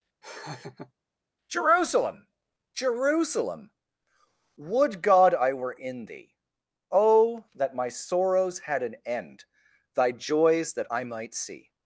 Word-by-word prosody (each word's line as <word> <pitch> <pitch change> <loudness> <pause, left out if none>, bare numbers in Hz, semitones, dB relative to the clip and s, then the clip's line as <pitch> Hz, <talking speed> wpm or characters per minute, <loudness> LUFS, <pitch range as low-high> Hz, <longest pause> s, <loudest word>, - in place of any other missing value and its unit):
Jerusalem! 345 +10 +1 0.5
Jerusalem! 290 - -2 0.8
Would 200 - -1
God 185 -2 +7
I 130 +2 +1
were 125 -1 -6
in 125 -4 -11
thee! - - -19 0.5
Oh! 220 +3 +4
that 135 -1 -3
my 125 0 -3
sorrows 185 +7 -1
had - - -4
an 475 - -7
end, 430 - -8 0.5
Thy 125 -2 +2
joys 160 +6 +1
that - - -7
I 120 +2 -3
might 115 -1 -11
see! - - -8
185 Hz, 105 wpm, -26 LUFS, -, 0.8 s, God